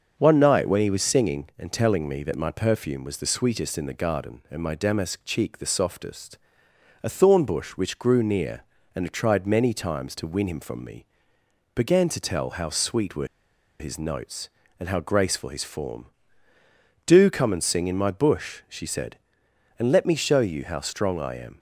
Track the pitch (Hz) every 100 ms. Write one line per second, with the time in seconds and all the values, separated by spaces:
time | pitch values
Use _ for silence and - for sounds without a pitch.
0 | _ _ 147 156 143 135 - 101 104 98
1 | - 139 101 71 73 - 90 - 113 95
2 | 76 69 73 65 80 - 110 110 80 69
3 | 67 - - - 123 107 78 - 71 64
4 | 85 76 60 58 _ 78 82 78 104 104
5 | 90 - - - 104 - - - 90 -
6 | - - - - _ _ _ _ _ _
7 | 139 - 190 190 123 78 - - 92 -
8 | 123 123 107 98 67 58 _ _ _ 87
9 | 87 - 113 101 95 107 123 107 92 73
10 | 65 - 82 92 101 76 - 60 60 53
11 | _ _ _ _ _ _ _ - 117 180
12 | 175 - - 82 65 - 82 - - 120
13 | 101 73 67 _ _ _ _ _ 73 80
14 | 80 67 55 - - _ _ _ 87 95
15 | 78 101 95 - 65 71 - - 67 58
16 | 60 _ _ _ _ _ _ _ _ _
17 | - 175 196 - 123 87 - 87 90 92
18 | 101 92 147 110 - - _ - 78 -
19 | 60 - _ _ _ _ _ _ 120 180
20 | - 156 - 143 107 73 64 78 - -
21 | 101 87 67 62 58 -